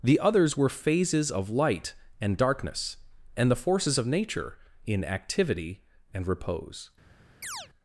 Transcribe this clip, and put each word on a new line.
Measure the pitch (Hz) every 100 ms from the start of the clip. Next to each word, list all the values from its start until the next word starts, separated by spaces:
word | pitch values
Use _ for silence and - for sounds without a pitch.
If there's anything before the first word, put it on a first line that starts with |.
The | 120 151
others | 190 214 160 143
were | 135
phases | - - 165 180 156 151
of | 95 95
light | 117 151 87 - - - -
and | 104 95
darkness | 127 139 78 - - - - - -
and | - 123
the | 123
forces | - 190 156 135
of | 117
nature | 160 214 - - - - -
in | - 101
activity | 92 95 - - 175 87 82 92 _ _ _
and | 95 90
repose. | 90 - 82 - - - _ - - - _ - - 622 _